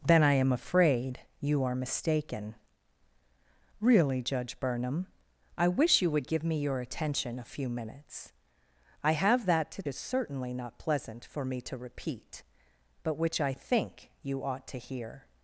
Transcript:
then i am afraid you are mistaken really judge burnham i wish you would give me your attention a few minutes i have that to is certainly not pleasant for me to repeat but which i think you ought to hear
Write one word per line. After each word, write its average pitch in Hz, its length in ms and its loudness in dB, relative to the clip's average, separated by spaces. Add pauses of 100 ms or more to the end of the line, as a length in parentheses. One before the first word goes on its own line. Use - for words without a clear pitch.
then 165 200 6
i 143 100 6
am 135 180 4
afraid 135 680 2 (200)
you 143 240 0
are 127 120 0
mistaken 127 800 -4 (1200)
really 160 420 6
judge 127 380 -4
burnham 127 480 -2 (500)
i 175 100 4
wish 220 340 4
you 175 100 2
would 147 160 0
give 156 160 -2
me 160 160 0
your 143 200 -2
attention 127 600 -4
a 120 40 -10
few 131 260 -6
minutes 120 640 -10 (680)
i 156 100 2
have 202 320 2
that 165 260 2
to - 140 -8
is 139 100 -4
certainly 135 580 -4
not 123 240 -8
pleasant 127 460 -2
for 143 200 -6
me 131 180 -2
to - 140 -8
repeat - 680 -10 (640)
but 151 140 -2
which 165 220 -2
i 139 140 0
think - 560 -2 (120)
you 135 220 -4
ought 135 240 -6
to 131 100 -8
hear 127 480 -10 (180)